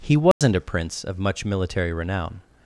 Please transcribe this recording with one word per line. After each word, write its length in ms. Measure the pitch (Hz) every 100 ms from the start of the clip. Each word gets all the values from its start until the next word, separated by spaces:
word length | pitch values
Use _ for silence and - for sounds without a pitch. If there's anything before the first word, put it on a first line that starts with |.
He 160 | - 147
wasn't 380 | 165 - 135
a 60 | 92
prince 420 | - 90 82 -
of 160 | - 92
much 260 | 98 -
military 480 | 104 98 92 101 87
renown. 480 | 82 85 98 82 - _ _